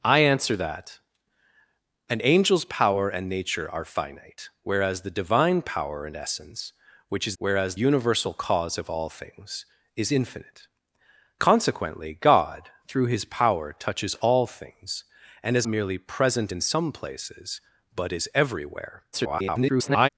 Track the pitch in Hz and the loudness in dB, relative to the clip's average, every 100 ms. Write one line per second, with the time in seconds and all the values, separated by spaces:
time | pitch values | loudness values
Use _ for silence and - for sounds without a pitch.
0 | 113 147 147 135 - 101 82 78 - - | 6 6 6 4 0 -2 -2 -6 -12 -20
1 | _ _ _ _ _ _ _ _ _ _ | _ _ _ _ _ _ _ _ _ _
2 | _ 117 127 175 196 180 - - 110 98 | _ 0 4 4 6 2 0 2 2 4
3 | 98 92 92 92 92 - 78 82 82 - | 0 -2 -4 -4 -4 -6 -4 -6 -4 -6
4 | 73 71 - - - _ 92 98 95 92 | -6 -10 -20 -20 -20 _ -2 0 0 -2
5 | 92 95 92 117 165 180 - - 73 73 | -6 -6 2 4 4 2 -2 -4 -4 -6
6 | 73 76 73 - 78 113 - _ _ - | -8 -8 -8 -8 -10 -14 -14 _ _ -20
7 | _ 98 117 95 98 98 95 87 127 143 | _ -4 -4 -2 0 0 0 0 2 2
8 | 117 110 98 - - 90 85 - 85 82 | 2 0 -2 -6 0 0 0 -4 -6 -6
9 | 80 - - - 101 - - _ _ - | -6 -10 -18 -18 -14 -14 -16 _ _ -6
10 | 104 143 120 - - - _ _ _ _ | 0 0 -2 -8 -16 -20 _ _ _ _
11 | _ _ _ _ - 226 175 - 82 - | _ _ _ _ 6 6 4 -2 -6 -6
12 | 78 80 151 117 73 73 - _ - 135 | -10 2 6 6 4 -8 -18 _ -6 -2
13 | 120 117 - - 117 90 73 - - - | 0 0 -4 0 2 2 -4 -6 -6 -4
14 | 101 - 113 127 120 - 67 _ 95 - | -6 0 2 2 2 -6 -18 _ -14 -14
15 | _ _ - - 113 123 117 107 98 92 | _ _ -20 -8 0 0 0 -2 -2 -4
16 | - - 131 120 104 90 - 156 165 - | -8 0 2 2 -4 -4 -2 -2 -2 -6
17 | 73 67 - - - - _ _ _ - | -12 -10 -14 -14 -14 -14 _ _ _ -8
18 | 90 87 - 135 143 92 73 - - - | -4 -4 -2 0 0 -2 -8 -10 -12 -16
19 | _ - - 85 95 87 139 131 - 139 | _ -4 -2 -2 -2 0 2 2 2 2
20 | 131 | 4